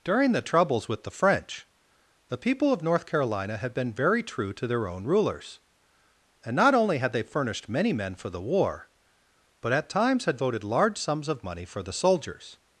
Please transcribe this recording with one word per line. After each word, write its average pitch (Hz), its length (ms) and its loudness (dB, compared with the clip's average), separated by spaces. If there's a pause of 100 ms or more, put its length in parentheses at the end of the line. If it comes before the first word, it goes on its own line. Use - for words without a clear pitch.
During 247 280 2
the 147 100 2
troubles 151 480 2
with 113 140 -4
the - 80 -8
French, - 560 0 (640)
the 123 80 -4
people 269 360 2
of 185 80 -2
North 165 240 0
Carolina 110 520 -2
had 120 160 -6
been 123 200 -2
very 185 300 0
true 104 300 -4
to - 120 -6
their 117 220 -2
own 90 180 -8
rulers, 143 540 -2 (840)
and 117 120 -4
not 240 180 6
only 220 240 4
had 120 160 0
they 117 80 0
furnished 120 480 -4
many 175 240 0
men 95 220 -4
for 92 160 -10
the 90 100 -8
war, 117 480 -2 (680)
but 117 120 -2
at 147 180 0
times 247 360 2
had 143 140 0
voted 120 240 0
large 156 340 2
sums 151 300 -4
of 151 160 -4
money 90 220 -8
for 98 180 -8
the 92 100 -8
soldiers. - 640 0 (240)